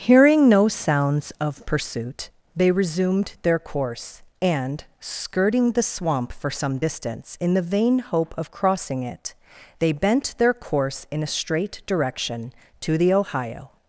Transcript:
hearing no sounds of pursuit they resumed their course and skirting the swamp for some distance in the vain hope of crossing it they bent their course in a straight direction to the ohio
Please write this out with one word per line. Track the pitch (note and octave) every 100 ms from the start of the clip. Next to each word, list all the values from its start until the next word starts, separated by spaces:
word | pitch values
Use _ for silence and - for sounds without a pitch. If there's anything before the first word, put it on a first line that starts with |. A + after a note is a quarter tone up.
hearing | - B3+ C#4+ D#4 C4+
no | G3+ G#3+
sounds | - - C#3+ C#3+ D3 - -
of | D3+ C#3 -
pursuit | D3+ - A#2+ A#2 - - _ _
they | D#3+ F3+
resumed | F3+ F#3 D#3+ F#3 F#3+ G3+ -
their | E3+ E3
course | - C#3+ B2+ A#2 - - - _
and | F#3 D3+ C3 D3+ - _
skirting | - - - F#3 G3 B3 A#3+
the | A#3
swamp | A3+ - E3+ C#3 A#2+
for | - C#3+
some | - C#3 C3
distance | D#3 - A#2 A2+ - -
in | F3 F#3
the |
vain | E3+ G3+ A#3 B3+
hope | A#3 E3 D#3+ -
of | D#3+
crossing | - F#3+ F#3+ - C3
it | B2+ - - - _ - - _
they | E3
bent | D3 G3 B3+ - -
their | A#3
course | - - D3 C3+ - -
in | D3+
a | D3+
straight | - - D#3+ G3+ - -
direction | F#3 C3 - - A#2 A#2 - _ _
to | - D#3+
the | F3
ohio | G3 G3 C3+ A#2+ - C3+ _